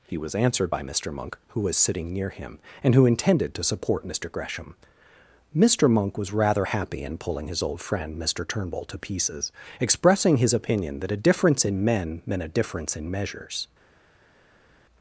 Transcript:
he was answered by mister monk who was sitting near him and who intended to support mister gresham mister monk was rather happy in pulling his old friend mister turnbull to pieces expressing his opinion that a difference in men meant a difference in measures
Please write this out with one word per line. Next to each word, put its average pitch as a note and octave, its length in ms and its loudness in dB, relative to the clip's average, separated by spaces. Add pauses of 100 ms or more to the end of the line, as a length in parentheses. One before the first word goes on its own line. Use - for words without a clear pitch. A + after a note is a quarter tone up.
he F2+ 100 -6
was D2+ 180 -6
answered G#2 360 2
by E2 120 -2
mister C#2+ 300 -8
monk C2+ 260 -10 (120)
who A2+ 120 -4
was F#2+ 160 -2
sitting E2+ 360 -2
near F#2+ 160 -4
him - 320 -14 (240)
and B2 100 6
who C3 100 10
intended A#2+ 500 2
to - 100 -4
support - 400 -2
mister - 240 -8
gresham - 480 -10 (760)
mister D#3+ 360 6
monk G#2 280 2
was G2 140 -6
rather G#2 340 2
happy G2 380 -4
in C#2+ 160 -6
pulling D2+ 300 -4
his D2+ 160 -4
old D2+ 180 -4
friend D#2 340 -4
mister E2 300 -4
turnbull F#2 400 -6
to - 140 -12
pieces D#2 520 -6 (280)
expressing E3+ 580 4
his A#2 160 4
opinion F#2 460 -2
that - 120 -4
a G#2 60 0
difference E3 480 4
in G2 180 0
men F2+ 440 0
meant F#2+ 160 -2
a D#2+ 40 -6
difference F2+ 480 -2
in D#2+ 140 -6
measures - 600 -8 (1300)